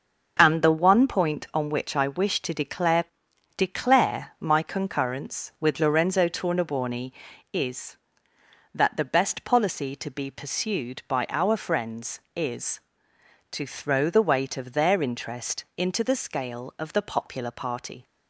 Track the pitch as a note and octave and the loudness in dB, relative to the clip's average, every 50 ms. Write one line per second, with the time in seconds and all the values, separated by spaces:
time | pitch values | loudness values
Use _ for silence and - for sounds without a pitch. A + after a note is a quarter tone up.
0 | _ _ _ _ _ _ _ - E3+ D#3 D#3+ E3 - D#3+ D#3+ D#3 E3+ F#3 G3 A3+ | _ _ _ _ _ _ _ 6 6 6 6 6 4 4 4 6 6 6 8 6
1 | C4+ C4 - G3+ F3 D#3 D3+ - - - - D#3+ D3+ D3 D3+ - - - - D3 | 4 4 2 0 0 0 0 -4 -8 -4 -2 -2 -2 0 -2 -4 -4 -2 0 0
2 | C3+ C#3 C#3 F3 G3 G3 - - - - D#3 - C#3+ _ - - F3+ E3 E3 E3+ | 0 0 0 0 0 0 0 -4 -4 -4 -4 -4 -4 _ -2 0 2 4 4 2
3 | E3+ _ _ _ _ _ _ _ _ _ _ - F#3+ - _ - - B3 C4 B3+ | 2 _ _ _ _ _ _ _ _ _ _ -2 -2 -2 _ -4 2 4 6 6
4 | E3+ G#2+ A2 B2+ D3 - _ _ - D#3+ D3+ D#3 E3 - - G3 F#3+ F#3+ - D3+ | 4 2 0 -6 -8 -12 _ _ 0 2 2 2 2 -2 -4 -4 -4 -2 0 -2
5 | C3 B2 B2+ C3+ D3+ - - - - - _ _ D#3 D#3 D3 - D#3+ D3+ D3+ D#3+ | -2 0 -2 -6 -8 -10 -10 -12 -12 -14 _ _ 0 0 2 2 2 4 4 4
6 | E3+ F#3 F3+ F#3+ F3 E3+ - - - F3 F3 F3+ F3 - D3+ C3+ B2+ B2 A#2+ A#2+ | 2 2 2 2 0 0 0 -4 -2 -2 0 0 -2 -2 -2 -2 -2 -2 -4 -6
7 | B2+ C3 _ - - - - - _ _ - F#3 C#3 B2 B2+ - - - - _ | -8 -10 _ -16 -20 -20 -20 -20 _ _ -4 -4 -2 -4 -6 -10 -14 -16 -18 _
8 | _ _ _ _ _ _ _ _ _ _ _ _ _ _ - - C#3+ - - - | _ _ _ _ _ _ _ _ _ _ _ _ _ _ 0 2 2 2 2 -2
9 | D3 B2+ - E3+ G3 - - - _ - B3 A#3+ A3+ F3+ - - D3 C3+ C#3 _ | -4 2 2 2 2 2 -4 -8 _ 2 2 4 4 2 -2 -4 -6 -6 -6 _
10 | - D3 C3 - C#3 C3+ _ - - C#3 - - - A3 G#3 D#3+ B2 A#2+ C3+ - | -10 -10 -6 -6 -8 -8 _ -12 -10 -8 -6 -6 -4 -2 -2 -2 -4 -6 -10 -12
11 | - _ C#3 B2+ A#2+ - - D3 F3 G#3 A3 G3+ - - E3+ C3 A2+ A2+ A2+ A2+ | -6 _ 0 0 0 0 0 0 2 2 2 0 0 -2 -2 -2 -2 -4 -8 -8
12 | A#2 - - - _ _ _ - E3 C3 A#2+ - - - - - _ _ _ _ | -10 -10 -12 -12 _ _ _ -4 -4 -4 -4 -6 -8 -8 -10 -10 _ _ _ _
13 | _ _ _ _ _ _ _ _ _ _ - - C#3+ C3 - - - D3 C#3 C3+ | _ _ _ _ _ _ _ _ _ _ -8 -8 -8 -8 -10 -10 -2 0 2 2
14 | C#3+ E3 - A3 G#3+ E3 C#3 C3 C3+ C3 - C#3 B2 B2+ B2 D3+ D3+ F3 G3+ F#3 | 2 4 4 4 4 4 2 2 0 -4 -6 -8 -8 -4 -2 0 2 2 2 2
15 | D3+ B2 A#2+ - - - A#2+ B2 - - - - - _ _ - F3+ F#3 F3+ - | 0 -2 -2 -4 -8 -8 -8 -8 -8 -8 -10 -10 -10 _ _ -4 -4 -2 -2 -2
16 | A3 B3+ C4 - - - - D3 C3 B2 A#2+ A#2+ B2 C#3+ _ - D#3 D#3 - G#3 | 0 0 0 -2 -2 -6 -6 -6 -6 -6 -8 -10 -10 -12 _ -8 -10 -2 -2 -4
17 | - - - - - - - C3 A#2+ A#2+ - - - B2+ A#2+ B2 - - - - | -2 0 -2 -2 -2 -2 -8 -6 -6 -6 -8 -6 -6 -4 -4 -6 -8 -12 -16 -16
18 | - _ _ _ _ | -18 _ _ _ _